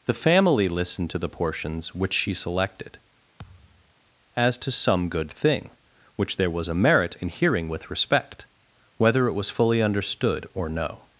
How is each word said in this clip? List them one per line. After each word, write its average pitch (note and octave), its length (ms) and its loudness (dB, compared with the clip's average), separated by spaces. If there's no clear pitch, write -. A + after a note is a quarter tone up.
The A#2 100 0
family E3 520 4
listened F2 440 -2
to F2+ 80 -2
the E2+ 100 -2
portions D#2+ 640 -4
which F#2 200 -2
she - 200 -2
selected, - 680 -4
as B2 220 2
to - 120 -4
some F#2 380 2
good D#2+ 240 -4
thing - 380 0
which - 200 -2
there F#2 140 2
was E2 180 -4
a E2 60 -2
merit G2+ 460 2
in F2+ 100 -4
hearing F#2 400 0
with D#2+ 200 -8
respect, - 560 -2
whether A#2 280 4
it G#2+ 60 0
was G2+ 160 -4
fully A#2 340 2
understood G2+ 720 -2
or F2 160 -4
no. D#2+ 380 -6